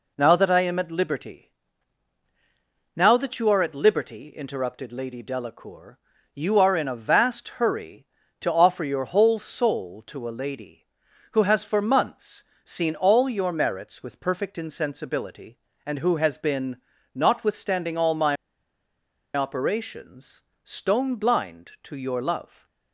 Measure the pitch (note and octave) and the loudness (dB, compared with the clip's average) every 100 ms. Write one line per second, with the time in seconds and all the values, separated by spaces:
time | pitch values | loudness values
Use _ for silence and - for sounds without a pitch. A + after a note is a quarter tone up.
0 | _ - C#3+ F3 F#3 F3+ F3+ F3+ E3 E3 | _ 2 4 6 6 4 2 -2 -4 -4
1 | E3+ C3+ A#2 - _ _ _ _ _ _ | -2 -2 -6 -16 _ _ _ _ _ _
2 | _ _ _ _ _ _ _ _ _ E3 | _ _ _ _ _ _ _ _ _ 2
3 | F#3+ A#3+ C4+ - A3 G3+ E3 C#3+ G3+ E3 | 4 4 0 0 2 2 0 4 2 2
4 | B2 A2 D3 - C#3 C#3 B2+ - B2 B2 | -6 -12 -14 -12 -8 -4 -4 -4 -10 -6
5 | C3 A#2+ A2+ B2+ A#2+ - G#2+ E2+ F#2 B2+ | -8 -8 -6 -6 -6 -12 -18 -16 -20 -20
6 | _ _ _ - E3 G#3+ F#3+ F3+ C#3+ A#2+ | _ _ _ -6 0 4 4 4 -2 -6
7 | A2 F3 B3 - - - A#3 B2 E2 G#2 | 2 2 2 -2 -10 -2 0 0 -6 -16
8 | _ _ _ _ F3 E3 F3+ - D3 C3+ | _ _ _ _ -2 6 6 4 -2 -2
9 | C3 G3 A3+ A3 - - A#3+ B2 F2+ G2+ | 2 4 4 4 -4 0 0 0 -6 -14
10 | - C#3+ A#2 A#2 C#3+ C3+ F#2 E2+ _ _ | -12 -8 -8 -6 -6 -8 -14 -20 _ _
11 | _ _ _ A3 F#3+ G#3+ - G#3 G#3 C4 | _ _ _ 0 4 2 2 -2 2 2
12 | A2 - - - _ _ - - E3 D#3+ | 0 -8 -12 -12 _ _ -6 -2 -2 2
13 | F#3 A3+ C4+ G#3+ F#3 D#3+ C3 F#2+ G#2 - | 4 4 2 -2 -2 0 -2 -2 -10 -10
14 | B2 - F3+ F3+ G3 - D#3+ - D3 C#3+ | -12 -6 -4 -4 -6 -6 -6 -4 -4 -4
15 | C#3 C#3+ G2 - G2 _ _ _ - D3 | -6 -6 -6 -12 -18 _ _ _ -8 -2
16 | E3 D#3+ D#3 - D#3 C#3 C3 B2 _ _ | 0 2 0 0 -2 -2 -4 -8 _ _
17 | _ B2+ E3 A#3 G#3+ - - F#3 E3 E3 | _ 0 2 2 -2 -2 -2 -2 -2 0
18 | E3 D#3 D3+ C#3+ _ _ _ _ _ _ | 0 2 0 0 _ _ _ _ _ _
19 | _ _ _ C#3+ C3+ C3+ C#3+ A3 G#3+ - | _ _ _ -4 -4 -2 -2 -2 -6 -14
20 | C#2+ A2 - - _ _ - - - A3 | -18 -16 -14 -14 _ _ -6 -4 0 0
21 | C4+ A#3 G#3+ A#3 F#2+ E2+ E2+ - - C#3+ | 0 -2 0 0 -2 -14 -20 -20 -14 -8
22 | C3 B2 C3+ E3 - - _ _ _ | -4 -2 -2 -4 -6 -20 _ _ _